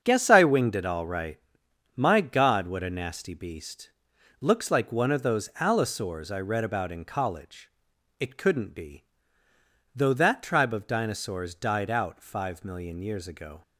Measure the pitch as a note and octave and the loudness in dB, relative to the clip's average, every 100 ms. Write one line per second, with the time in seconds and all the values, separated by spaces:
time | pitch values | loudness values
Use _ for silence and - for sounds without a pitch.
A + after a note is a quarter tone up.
0 | - B3 - G#3 E3 C3+ B2 G2+ F2+ F2 | 4 2 8 8 10 6 4 0 -2 -4
1 | E2 F2 D#2+ D2+ _ _ _ _ _ - | -4 -4 -6 -10 _ _ _ _ _ 0
2 | C#3+ G#3+ C#3+ C3 C3+ G#2 F2 F#2 F2+ F2+ | 4 4 2 4 4 4 -2 -4 -4 -4
3 | F2 - - E2+ F2 D#2+ - - - _ | -6 -8 -14 -12 -10 -12 -14 -16 -20 _
4 | _ _ _ _ C#3+ A#3 - D3 A2 A2+ | _ _ _ _ 0 0 2 0 0 -2
5 | B2+ C#3+ B2+ A2 - - F3 A3+ C3 - | 0 2 0 0 -4 -4 0 0 0 -4
6 | G2 D#2+ E2 G2 F#2+ A2+ A2+ G2+ F2+ E2+ | -6 -8 -8 -8 -2 -2 -2 -4 -4 -8
7 | D#2+ - B2 E2 - - - _ _ _ | -8 -4 -4 -4 -14 -20 -20 _ _ _
8 | _ _ C3 - F#3+ D3 F#2+ D#2+ D#2 D2 | _ _ -10 0 0 0 -4 -10 -14 -18
9 | _ _ _ _ _ _ _ _ _ B2 | _ _ _ _ _ _ _ _ _ -2
10 | C#3 C3 F3+ B3+ - D#3+ B2+ A2 - A2+ | 0 4 2 2 -2 0 2 -2 -4 -4
11 | A2 G2+ - F#2 F2+ F2+ A2+ G#2 G2+ A#2 | -2 -6 -6 -6 -6 -6 -2 -2 0 -2
12 | F#2 - - G#2+ F#2+ E2+ G2 F2+ F2 E2+ | -4 -8 -10 -6 -6 -8 -10 -10 -8 -8
13 | G2+ G#2 F2 D#2+ D#2+ D#2 _ | -6 -8 -10 -14 -16 -16 _